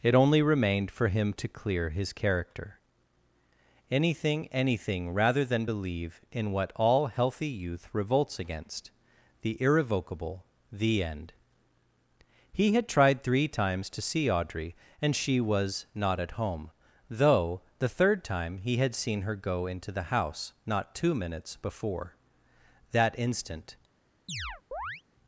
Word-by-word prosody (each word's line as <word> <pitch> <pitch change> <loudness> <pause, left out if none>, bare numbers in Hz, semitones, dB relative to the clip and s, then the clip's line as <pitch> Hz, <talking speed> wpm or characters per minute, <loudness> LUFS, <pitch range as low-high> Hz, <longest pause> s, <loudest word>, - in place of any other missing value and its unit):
It 120 +2 +6
only 140 +4 +8
remained 105 -11 +3
for 115 +3 +1
him 105 +1 +1
to - - -6
clear 85 -5 -3
his 95 +4 -4
character. 95 -6 -2 1.1
Anything, 155 +2 +1
anything 105 -9 0
rather 120 +9 +4
than 120 -3 0
believe 90 -7 -5
in 110 -5 -3
what 95 -2 -1
all 125 +6 +5
healthy 130 +4 -1
youth 90 - -8
revolts 125 +8 +1
against 85 -4 -8 0.5
the 110 +2 -3
irrevocable, 95 - +1 0.3
the 110 -1 +1
end. 80 0 -8 1.2
He 205 +3 +4
had 240 -1 +3
tried 135 -2 +6
three 130 +5 +3
times 95 -2 -1
to 110 - -7
see 155 -5 +1
Audrey, 85 -2 -2 0.3
and 150 -1 +2
she 130 0 +2
was 100 -3 0
"not 95 -3 0
at 90 - -4
home"; 95 -9 -4 0.4
though 110 - +4 0.2
the 130 - +1
third 190 - +4
time 90 -1 -4
he 120 +5 -1
had 130 -2 +2
seen 105 -6 -1
her 110 +2 -3
go 90 -2 -3
into 90 +2 -8
the 95 -4 -6
house - - -1
not - - -2
two 170 -1 +1
minutes 85 -9 -6
before. - - -6 0.8
That 115 0 +4
instant 115 -9 -4
110 Hz, 135 wpm, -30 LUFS, 90-130 Hz, 1.2 s, only